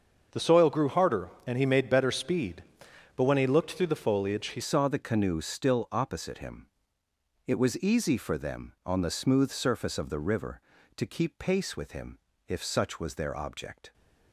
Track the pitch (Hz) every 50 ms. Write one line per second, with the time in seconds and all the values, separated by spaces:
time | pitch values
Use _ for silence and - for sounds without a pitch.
0 | _ _ _ _ _ _ - 113 - - 165 170 170 147 - 151 151 135 - 180
1 | 185 175 120 95 87 - - - - 131 120 131 139 135 131 135 127 107 131 131
2 | 131 127 120 - - - 180 175 123 90 85 - - _ _ _ - - - -
3 | - - _ - 131 127 143 139 131 127 135 160 170 - - - 185 160 151 -
4 | - - 104 101 98 98 104 104 - - - 120 - - - 147 139 139 139 -
5 | - - 117 107 101 95 85 80 - - - - - 135 127 120 107 _ 101 113
6 | 135 _ - 80 - - 64 - 71 62 58 58 - _ _ _ _ _ _ _
7 | _ _ _ _ _ _ _ _ _ - 127 95 127 127 - - - 196 226 240
8 | - 180 139 98 - - 82 71 67 71 64 60 60 60 _ _ _ 90 92 95
9 | 90 80 - - - 135 131 135 135 131 - - - 135 113 - - 87 - -
10 | 80 67 76 76 76 92 110 104 - 62 60 - _ _ _ _ _ _ _ -
11 | 117 - - - 170 165 _ _ - 180 190 196 180 - - - 78 - - 67
12 | 62 60 62 _ _ _ _ _ _ _ 92 82 - - - 123 104 - - -
13 | 85 78 - - 78 73 67 69 76 73 - - - - - _ - - _ _
14 | _ _ _ _ _ _